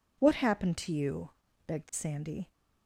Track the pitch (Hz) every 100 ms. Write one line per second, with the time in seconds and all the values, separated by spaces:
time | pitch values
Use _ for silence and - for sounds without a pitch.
0 | _ _ 285 302 247 208 180 165 - 151
1 | 139 156 165 _ _ _ - 156 - -
2 | 160 147 151 - 180 _ _ _